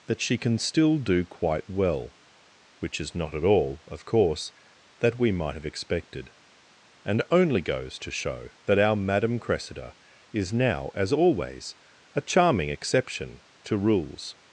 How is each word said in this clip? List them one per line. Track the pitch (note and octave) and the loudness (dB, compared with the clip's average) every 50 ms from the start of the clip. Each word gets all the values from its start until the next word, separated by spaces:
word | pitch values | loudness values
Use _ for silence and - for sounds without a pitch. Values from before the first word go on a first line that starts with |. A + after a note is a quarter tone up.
| _ | _
That | - A2+ - | -4 -4 -2
she | - - B2+ | 0 -2 -2
can | A#2 - A#2+ A#2 | 0 2 0 0
still | A2 - - - D#3+ D#3 D#3 D#3 | 0 -2 0 2 4 4 4 2
do | D#3 B2 G2+ F2+ F2+ F2+ | 2 2 2 2 2 2
quite | - - - - E2 D#2 D2+ - - | -2 -4 -2 0 0 0 -2 -4 -6
well, | F#2+ F#2+ F#2+ F2+ D#2 C2 A#1+ - - _ _ _ _ _ _ _ _ _ _ _ _ _ | -2 0 2 2 2 0 -4 -8 -14 _ _ _ _ _ _ _ _ _ _ _ _ _
which | - E2 - - | -8 -8 -6 -6
is | D#2+ D2+ - | -8 -6 -4
not | F2+ D#2+ D2+ D2+ | -6 -4 -4 -4
at | D2+ D#2 | 0 4
all, | F#2+ G#2 F#2 D2 C2+ C2+ - _ | 4 4 4 4 0 -6 -10 _
of | - D#2 D2+ - | -14 -14 -14 -8
course, | - - A2+ G2 E2 D2+ - - - _ - - - _ _ _ _ _ _ | 0 2 2 4 2 0 -4 -8 -14 _ -20 -20 -20 _ _ _ _ _ _
that | A#2 A#2 A2+ B2 | -2 -2 0 2
we | B2 A2+ | 0 0
might | F#2+ F2 D#2+ D2+ D#2+ | 2 0 -2 -4 -6
have | D#2+ D2 | -6 -8
expected, | D#2 - - - _ F2+ E2+ - _ - C2+ B1+ - _ _ _ _ _ _ _ _ _ _ _ _ _ _ _ | -8 -8 -10 -6 _ -4 -4 -4 _ -14 -14 -14 -14 _ _ _ _ _ _ _ _ _ _ _ _ _ _ _
and | - G#2 A#2 - - | -2 -2 -2 0 2
only | E3 F3+ F#3 E3 B2+ F#2+ | 2 2 4 4 2 0
goes | D#2 - C#2+ C2 C2 C2 - - | 0 -2 -4 -4 -4 -10 -12 -12
to | - - | -12 -10
show | - - - D#2 C2 B1 A#1+ A#1+ - _ _ | -8 -6 -6 -6 -6 -6 -12 -16 -18 _ _
that | - G2+ G2 | 2 4 4
our | G#2 G#2+ A2 | 6 4 4
Madame | G#2 G2 F#2+ G2 G#2 A2+ A2+ A#2+ A2+ | 2 0 2 2 2 2 0 -2 -4
Cressida | - - F2+ C#2+ - - - C#2+ B1 A#1+ - _ _ - - _ - _ - | -2 -2 -2 -2 -4 -12 -12 -14 -14 -14 -16 _ _ -20 -20 _ -20 _ -4
is | A2 F#2+ F2 A2 | -4 -2 0 0
now, | A#2+ C3 B2 F2 C#2+ C2+ - - | 0 2 2 0 -2 -4 -6 -2
as | - G2 G2 C#3 | -2 0 0 2
always, | C#3+ F3 F#3 C#3+ F2 C#2 B1+ C2 B1 - - - _ _ - _ _ _ _ - | 4 4 4 4 2 -2 -6 -8 -12 -14 -16 -18 _ _ -20 _ _ _ _ -8
a | D3 | -8
charming | - - - F#3 F3 E3+ C#3 F#2 D2+ D2 | -6 2 4 4 6 6 4 2 0 -2
exception | D2 - - - - C3 - - - - C#2 B1+ A#1 - _ _ _ _ _ | -4 -6 -4 0 0 0 0 -2 -10 -10 -10 -10 -12 -18 _ _ _ _ _
to | - - G2+ | -4 -2 2
rules." | G2 A2 A2 F#2+ D#2 C2+ - - - - - _ _ _ | 2 4 2 2 0 -4 -12 -14 -14 -16 -16 _ _ _